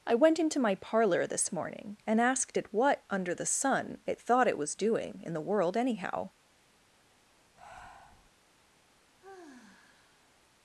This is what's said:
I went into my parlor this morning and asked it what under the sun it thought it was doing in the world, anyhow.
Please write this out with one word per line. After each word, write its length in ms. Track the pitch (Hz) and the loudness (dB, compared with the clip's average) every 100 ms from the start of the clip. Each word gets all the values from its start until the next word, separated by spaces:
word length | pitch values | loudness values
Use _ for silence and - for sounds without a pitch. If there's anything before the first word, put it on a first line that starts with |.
I 100 | - | 2
went 240 | 233 311 330 | 6 6 6
into 200 | 320 302 | 2 2
my 160 | 226 | 0
parlor 520 | 190 - 226 220 160 139 | 0 0 2 4 2 0
this 260 | - - | -2 -2
morning 440 | 175 - - - 208 - | -2 -6 -10 -14 -10 0
and 140 | 220 | 2
asked 360 | 240 262 - 190 | 4 2 -2 -4
it 160 | - | -2
what 300 | 208 277 - - | 2 2 2 -2
under 260 | 196 180 | -4 -2
the 120 | 165 - | -4 -2
sun 520 | - 277 190 - - - | 0 0 0 -2 -8 -6
it 140 | - | -6
thought 280 | - 247 226 | 2 4 4
it 100 | - | 2
was 180 | 147 - | -4 -2
doing 460 | 202 214 85 190 | 0 0 -4 -10
in 80 | - | -8
the 80 | 165 | -6
world, 380 | 156 208 170 220 | -2 0 0 0
anyhow. 540 | 254 208 180 - 185 _ _ _ _ _ _ _ _ _ _ _ _ _ - - - - - - _ _ _ _ _ _ _ _ _ _ 381 381 320 247 202 190 - _ _ _ _ _ _ _ | -2 -2 -6 -6 -8 _ _ _ _ _ _ _ _ _ _ _ _ _ -20 -20 -20 -20 -20 -20 _ _ _ _ _ _ _ _ _ _ -20 -20 -18 -20 -20 -20 -20 _ _ _ _ _ _ _